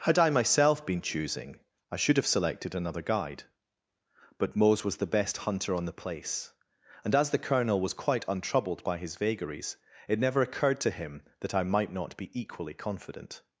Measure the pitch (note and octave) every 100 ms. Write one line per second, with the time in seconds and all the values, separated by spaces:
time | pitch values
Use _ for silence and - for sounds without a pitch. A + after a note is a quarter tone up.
0 | - E3 D#3+ C#3 A#2 - D3 D3 - F2+
1 | - D#2 D2+ - C#2 - _ _ _ F#2+
2 | - C#3+ - G#2 E2+ - F2+ F2+ E2+ E2
3 | - A2 D2+ C#2+ - _ _ _ _ _
4 | _ _ - _ G2 G#2+ G#2+ G#2+ G#2 -
5 | F#2 G#2+ G2+ - - G2 - F2+ F2 -
6 | F#2+ D#2+ - - - _ _ _ _ -
7 | - C#3 D3 D3 - C3 A#2 G2+ F#2+ -
8 | - B2 - F#2+ - C3+ G2 E2+ - F2
9 | F2 - G#2 A2+ D#2 D2+ - - _ -
10 | - G#2+ B2+ C3+ B2+ - C#3 C#3 A2+ F2
11 | D#2 C#2+ - _ G2 G2 F#2 G2+ G#2 F#2
12 | E2+ - G2 B2 A2 - D#2 D2+ G#2+ G2
13 | - - - - _ _